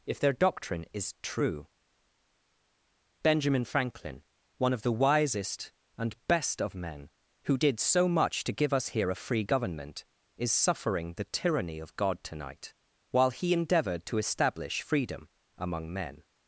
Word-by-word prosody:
If - - -4
their 140 -1 +4
doctrine 125 - 0
is 105 -2 -3
true, 75 - -2 1.6
Benjamin 145 -5 +4
Franklin, 115 - -3 0.3
one 130 0 +2
of 120 - -3
the 120 - +1
wisest, 135 -4 +2 0.3
and 115 -2 -3
best 170 -4 +2
of - - -2
men, 80 -6 -9 0.3
who 140 - +2
did 135 -4 +3
so 180 +6 +5
much 170 -2 +2
to - - 0
give 150 -1 0
us 130 -3 +1
here 110 -5 0
a 95 - -1
free 115 -4 -1
government, 90 - -2 0.3
is - - 0
suffering 85 0 +2
the - - -6
tyranny 80 -3 -1
of 80 - -13
God 95 -3 -1
tonight, 75 -4 -10 0.4
while 130 +1 +5
he 175 +8 0
endeavored 160 - +1
to 110 - -3
establish 110 - 0
freedom 145 -5 -2 0.3
among 85 -2 -5
men. 80 -6 -7
115 Hz, 150 wpm, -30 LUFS, 85-140 Hz, 1.6 s, so